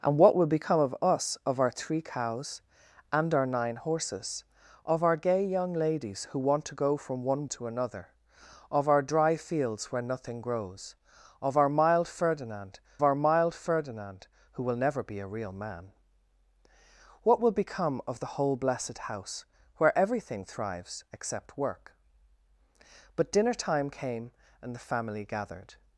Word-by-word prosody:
And 145 +1 +3
what 190 +4 +10
will 175 -2 +5
become 160 +3 +3
of 140 -3 +2
us, 180 +1 +2
of 135 -1 0
our 125 -2 +4
three 160 +6 -3
cows, 120 -3 -5 0.5
and 155 +2 +2
our 135 -3 +4
nine 120 -2 -1
horses, 160 +5 -4 0.4
of 160 +1 +1
our 165 -1 +6
gay 180 +4 +2
young 185 -2 -1
ladies 155 - -2
who 140 - -3
want 145 +3 +2
to 150 - -9
go 140 +1 +1
from 130 -3 -7
one 135 +3 0
to 120 -2 -7
another, 115 -5 -5 0.6
of 145 0 +1
our 145 -1 +7
dry 155 +3 +4
fields 145 - -3
where 125 -1 -2
nothing 120 -1 -6
grows, 110 -6 -6 0.4
of 135 +1 -2
our 145 -1 +7
mild 165 +3 +5
Ferdinand 125 - -3 0.2
our 140 -1 +6
mild 160 +3 +4
Ferdinand, 115 - -4 0.3
who 130 - -6
will 125 -1 -1
never 135 0 0
be 105 -2 -10
a 100 - -9
real 110 -1 -8
man,' 95 -2 -11 1.3
What 230 +1 +6
will 235 -1 +6
become 180 - -2
of 125 -1 -7
the - - -8
whole 140 -1 +2
blessed 130 -1 -2
house, - - -8 0.3
where 155 +1 +5
everything 195 - 0
thrives 95 -5 -7
except - - -8
work?" - - -5 1.2
But 165 - 0
dinner 215 +5 +5
time 155 -11 -1
came, 120 -4 -7 0.3
and 120 +1 -10
the 120 - -13
family 110 -3 -4
gathered. 105 -2 -8
140 Hz, 160 wpm, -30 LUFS, 120-160 Hz, 1.3 s, what